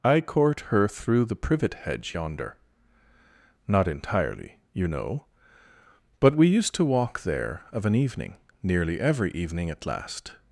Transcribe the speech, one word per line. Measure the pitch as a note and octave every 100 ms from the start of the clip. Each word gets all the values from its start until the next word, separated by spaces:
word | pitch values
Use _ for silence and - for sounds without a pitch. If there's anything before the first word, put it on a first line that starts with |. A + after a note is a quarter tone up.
'I | B2+ D#3
court | D#3+ D#3 D3 D3 -
her | G#2+ G#2
through | - - A#2+
the | A#2
privet | G#2 - D#3 B2
hedge | - - A#1 -
yonder: | E2+ D#2+ D2 B1+ - _ _ _ _ _ _ _ _ _ _ -
not | G2+ E2+
entirely, | D2 - G2+ C2+ G1+ G1+ _ _
you | - F2+
know, | C#2+ G#1 B2 _ _ _ _ _ - _ _ _ _
but | C3+ D3+
we | E3+
used | G#3 G#3 -
to |
walk | D#3 B2+ A#2+ -
there | F#2+ C2+ A1+ D#2+ -
of | A2+
an | G#2 A2+
evening | C#3 - A#1 - _ _
nearly | F#2 F2+ E2 E2+
every | C#3 C#3+ F#2+
evening | E2 E2+ E2+ E2+
at | D#2 -
last. | G1+ - - - - _